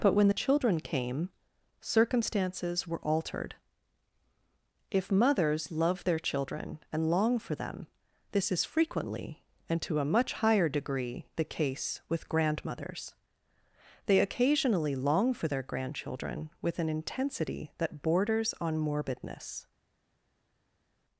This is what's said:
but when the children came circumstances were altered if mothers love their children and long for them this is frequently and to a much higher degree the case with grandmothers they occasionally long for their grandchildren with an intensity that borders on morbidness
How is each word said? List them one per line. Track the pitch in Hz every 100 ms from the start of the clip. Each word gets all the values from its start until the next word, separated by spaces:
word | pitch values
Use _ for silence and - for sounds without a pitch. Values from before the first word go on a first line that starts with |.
but | 202
when | 202 202
the |
children | 202 - 285 247 165
came | - 139 123 131 180 _ _ _ _ _
circumstances | - 226 226 240 226 202 185 - 175 175 170
were | 160
altered | 156 160 - - - - _ _ _ _ _ _ _ _ _ _ _ _ _
if | 190 -
mothers | 196 254 254 151 156 -
love | 160 165 185
their | - 160
children | - 139 156 151 - 151 _
and | 156 160
long | 175 226 240
for | - 151
them | - - - _ _ _ _
this | 202 -
is | 170
frequently | - - 330 170 - 104 - - _ _ _
and | 165
to | - 151
a |
much | 143 208 262
higher | - 220 214 165
degree | 139 139 135 123 120 - -
the |
case | 156 - 143 131 - - _
with | 165 -
grandmothers | 160 156 151 160 127 - - - _ _ _ _ _ _ _ - -
they | - 190
occasionally | 190 - 254 294 254 190 151
long | 135 139 160 247
for | 240 151
their | 135
grandchildren | 135 135 131 135 135 131 147 - 151 _
with | 170 -
an | 160
intensity | 156 - - 277 - 156 139 - -
that | 165 147
borders | 160 175 202 220 220 -
on | 170 156
morbidness | 151 147 143 127 - - - - - _ _ _ _ _ _ _ _ _ _ _ _ _ _